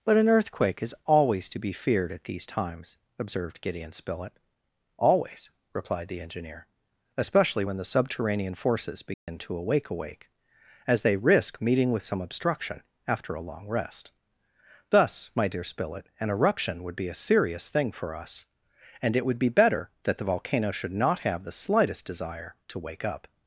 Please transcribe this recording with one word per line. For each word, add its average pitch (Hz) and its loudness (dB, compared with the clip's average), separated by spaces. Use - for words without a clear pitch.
"But 214 4
an 220 6
earthquake 208 2
is 117 -4
always 135 4
to - -4
be 104 -4
feared 92 0
at 87 -10
these 95 -2
times," 85 -6
observed 92 -4
Gideon 85 -6
Spilett. 90 -6
"Always," - 2
replied 90 -4
the 90 -8
engineer, 82 -12
"especially 120 4
when 98 -2
the 95 -4
subterranean 104 0
forces - -2
begin 85 -10
to 90 -6
awake 110 0
awake, 80 -8
as 120 4
they 101 4
risk 135 4
meeting 127 4
with 107 0
some 95 -2
obstruction, - -4
after 117 -2
a 80 -6
long 85 -12
rest. - -6
Thus, - 4
my 107 2
dear 87 -4
Spilett, 85 -6
an 110 -2
eruption 101 0
would 87 -8
be 92 -4
a - 0
serious 107 2
thing 139 0
for 80 -8
us, - -4
and 117 0
it 123 0
would 123 0
be 127 2
better 120 4
that 95 0
the 110 -6
volcano 101 0
should 90 -6
not 131 0
have 92 -2
the 101 -8
slightest - 0
desire 82 -8
to - -10
wake 80 -8
up. - -6